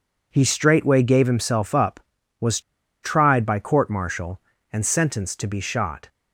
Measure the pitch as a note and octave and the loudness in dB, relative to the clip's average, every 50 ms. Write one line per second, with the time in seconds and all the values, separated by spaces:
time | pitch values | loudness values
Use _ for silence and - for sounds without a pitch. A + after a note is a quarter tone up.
0 | _ _ _ _ _ _ _ C#3+ C3 - - - - D#3 D#3 D#3 - C3+ C3+ C3 | _ _ _ _ _ _ _ 2 2 2 0 2 2 4 4 4 4 4 4 4
1 | B2+ A#2+ C3 C3 C3 B2 B2 A2+ - - B2 A2 G#2 - - C#3+ A2+ F#2 _ - | 4 4 4 4 4 2 0 -2 -2 -2 -2 -2 -2 0 0 0 0 0 _ -12
2 | _ _ _ _ _ _ _ _ A#2 A#2 - - _ _ _ _ _ _ _ _ | _ _ _ _ _ _ _ _ -4 -4 -4 -4 _ _ _ _ _ _ _ _
3 | _ - - D#3+ D3+ D3 C3+ B2 A2 A2+ G#2+ G#2 - - D3+ C#3+ B2 - G#2+ G2 | _ -2 0 2 4 4 4 2 0 0 -4 -4 -2 0 0 0 0 0 -2 -4
4 | F2+ E2+ - - F2 E2+ F#2 - _ _ _ _ _ _ - G#2+ G#2 - - E3 | -4 -4 -6 -8 -8 -10 -10 -12 _ _ _ _ _ _ -6 -4 -4 -2 -2 -2
5 | E3 D3 - A2 F#2+ - - - - G2+ G#2 G2 F#2 - - A#2+ G#2 E2+ D2 - | -2 -2 -2 -6 -6 -8 -8 -8 -8 -6 -6 -6 -6 -6 -4 -4 -4 -4 -6 -12
6 | - _ _ _ _ _ | -18 _ _ _ _ _